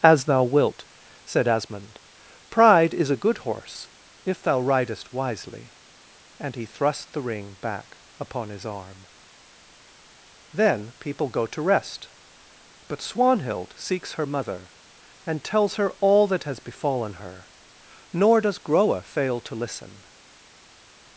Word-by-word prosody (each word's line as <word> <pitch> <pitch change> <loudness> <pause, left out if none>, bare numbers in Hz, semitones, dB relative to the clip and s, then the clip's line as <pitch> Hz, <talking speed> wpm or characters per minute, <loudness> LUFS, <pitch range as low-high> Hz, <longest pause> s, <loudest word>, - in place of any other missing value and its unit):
"As 160 -5 +9
thou 135 -4 +4
wilt," 140 +4 +2 0.4
said 120 - +1
Asmund. 110 -2 -2 0.5
"Pride 205 -8 +8
is 155 -4 0
a 140 - -1
good 225 +3 +2
horse - - -8 0.4
if 185 -2 -3
thou 130 - +2
ridest 125 -2 -1
wisely," 125 - -7 0.7
and - - -7
he 115 - -7
thrust 145 +6 -2
the 150 - -4
ring 105 -5 -8
back - - -8 0.2
upon 115 -4 -7
his 100 -3 -12
arm. 95 -2 -11 1.5
Then 110 +3 +1
people 145 0 -4
go 115 - -1
to 150 - -7
rest; 200 - 0 0.8
but - - -8
Swanhild 255 -1 +1
seeks 185 -2 -4
her 155 - -3
mother, 130 - -6 0.5
and 155 -3 -4
tells 210 -1 +1
her 200 -3 0
all 200 +1 +7
that 185 -3 -1
has 135 -5 -6
befallen 120 -3 -4
her, 90 0 -16 0.6
nor 220 +5 +5
does 205 -3 -1
Groa 195 +8 +2
fail 130 -5 -2
to - - -11
listen. 115 +1 -9
140 Hz, 135 wpm, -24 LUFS, 110-180 Hz, 1.5 s, As